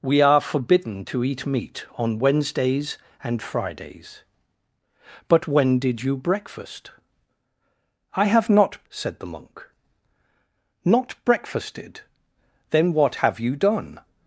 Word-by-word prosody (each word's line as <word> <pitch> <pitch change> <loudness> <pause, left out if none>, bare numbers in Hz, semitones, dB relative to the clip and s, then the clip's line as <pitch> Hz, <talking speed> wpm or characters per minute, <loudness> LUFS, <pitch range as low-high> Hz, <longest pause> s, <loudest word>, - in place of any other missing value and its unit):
"We 140 +2 +2
are 145 0 +7
forbidden 130 - 0
to 125 - -3
eat 135 0 -4
meat 135 -4 -5
on 115 -2 -2
Wednesdays 140 +1 0 0.3
and 120 -1 -3
Fridays." - - -8 1.0
"But 165 -1 +4
when 140 -4 +3
did 125 -3 -2
you 135 +2 -1
breakfast?" 185 +10 -5 1.3
"I 200 - +3
have 225 +2 +3
not," 205 -1 +4
said - - -7
the - - -10
monk. - - -16 1.2
"Not 245 +7 +2
breakfasted! 245 - -2 0.7
Then 165 +3 +3
what 150 -2 +2
have - - +1
you 120 +4 -2
done?" 200 +8 -1
145 Hz, 120 wpm, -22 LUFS, 130-180 Hz, 1.3 s, are